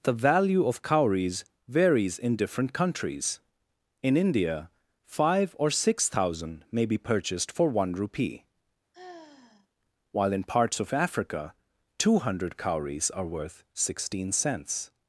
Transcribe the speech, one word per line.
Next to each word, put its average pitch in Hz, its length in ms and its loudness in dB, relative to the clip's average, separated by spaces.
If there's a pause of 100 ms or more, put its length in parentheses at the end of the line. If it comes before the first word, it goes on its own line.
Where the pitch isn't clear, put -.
The 131 100 2
value 175 520 4
of 123 160 0
Cowries 95 640 2 (220)
varies 123 500 2
in 120 180 0
different 127 380 -2
countries. 82 680 -2 (600)
In 135 160 4
India 90 540 0 (340)
five 185 540 0
or 151 100 2
six - 400 0
thousand 82 640 -2
may 117 160 0
be 107 100 0
purchased 98 540 -2
for 170 180 2
one 98 240 0
rupee, 95 520 -4 (1700)
while 98 220 0
in 95 100 -2
parts - 360 0
of 101 120 -2
Africa 110 640 -4 (460)
two 220 180 4
hundred 92 400 -2
Cowries 76 540 -2
are 92 140 -6
worth 80 460 -8
sixteen - 600 -4
cents. - 580 -4 (180)